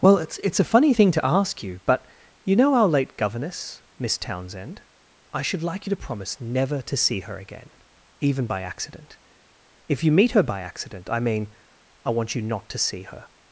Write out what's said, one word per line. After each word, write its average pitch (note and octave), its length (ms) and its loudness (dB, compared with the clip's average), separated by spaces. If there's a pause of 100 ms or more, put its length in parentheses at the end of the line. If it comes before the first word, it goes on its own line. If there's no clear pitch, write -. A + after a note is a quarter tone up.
'Well, G3 160 8
it's D#3+ 220 -6
it's - 200 0
a F3+ 120 2
funny C4+ 220 6
thing G3+ 180 6
to C#3+ 140 0
ask F3+ 360 0
you, F2+ 220 -8
but - 220 2 (380)
you F#3+ 120 4
know C#4 180 6
our A3+ 140 6
late C#3+ 300 0
governess, A#2 640 -6 (160)
Miss A#2 200 -4
Townsend? F#2+ 640 -10 (520)
I C#3 80 -4
should D#3 200 -4
like E3+ 260 -6
you G3 40 -6
to G3 60 0
promise - 440 -10
never C3 440 -2
to - 120 -6
see G#2+ 260 -2
her F#2 180 -12
again, F#2+ 320 -16 (480)
even C#3 260 0
by F#2+ 160 -4
accident. - 560 -12 (720)
If D3 160 -2
you D#3 80 4
meet G3+ 200 4
her G3 120 4
by G2 180 -4
accident, F2+ 480 -12
I A#2 100 -2
mean A2 300 -2 (560)
I C3+ 60 0
want A2+ 240 -2
you A2+ 80 -4
not A2 260 -6
to - 80 -10
see - 260 -4
her.' - 240 -16 (240)